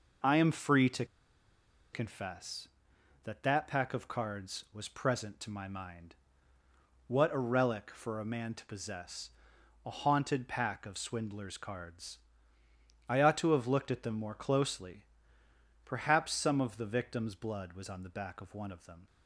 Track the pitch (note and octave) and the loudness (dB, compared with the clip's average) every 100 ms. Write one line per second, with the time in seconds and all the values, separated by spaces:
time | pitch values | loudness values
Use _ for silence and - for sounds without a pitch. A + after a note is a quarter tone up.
0 | _ _ C3+ D3+ E3 - - C#3 B2+ - | _ _ 4 6 6 2 4 6 6 2
1 | A#2+ _ _ _ _ _ _ _ _ - | -6 _ _ _ _ _ _ _ _ -6
2 | A2 - G2 F2 - - - _ _ _ | -6 -4 -8 -8 -10 -12 -12 _ _ _
3 | _ _ - G#2 C#3+ D3 - C#3 B2+ B2+ | _ _ -12 -2 2 2 2 0 0 -4
4 | - - G#2+ G2+ F#2+ - - G#2+ G2+ - | -4 -4 -2 -6 -8 -10 -10 -14 -12 -2
5 | C3+ B2 G#2+ - - G2+ F#2+ G2 F#2 F2 | 0 0 -4 -10 -10 -8 -6 -8 -8 -12
6 | E2+ - _ _ _ _ _ _ _ _ | -18 -20 _ _ _ _ _ _ _ _
7 | - B2 E3 D3 A#2+ B2+ B2+ A2 - - | -2 2 4 2 2 4 4 2 -6 -8
8 | - A2 G#2+ A#2 A2+ A2 - G2+ G#2+ F#2 | -6 -4 -4 -4 -4 -8 -10 -10 -8 -8
9 | F2 - - - - - - _ B2 - | -10 -12 -12 -18 -20 -20 -20 _ -12 0
10 | D3 C#3+ C#3+ C#3 A#2+ - A#2 G2 G#2 F#2 | 4 4 2 -2 -2 -2 -2 -2 -10 -10
11 | - A#2 A2 G#2 G2 - - F#2+ E2+ E2+ | -4 -4 -4 -6 -10 -10 -10 -10 -12 -14
12 | - - _ _ _ _ _ _ _ _ | -14 -16 _ _ _ _ _ _ _ _
13 | - C3 D3 D#3 E3 D3 A#2+ C3+ - B2 | 0 6 6 6 4 4 4 0 2 -4
14 | A#2 A2 G#2+ G#2+ - C#3 C#3 - F#2 G#2 | -2 -4 -6 -6 2 2 2 -2 -10 -14
15 | _ _ _ _ _ _ _ _ - B2 | _ _ _ _ _ _ _ _ -8 -4
16 | D3 D#3 D#3 - D#3 C#3+ B2+ - A2 A#2+ | 4 4 4 0 2 4 2 -2 0 0
17 | - A#2+ A2+ F#2+ A2+ G#2 F2+ F2+ F#2+ F#2+ | 0 -2 -4 -4 -6 -4 -6 -10 -10 -10
18 | F#2 G#2 F#2+ - F#2+ G#2 G2+ F2 - E2+ | -8 -8 -8 -8 -12 -8 -8 -8 -16 -20
19 | F#2+ _ | -20 _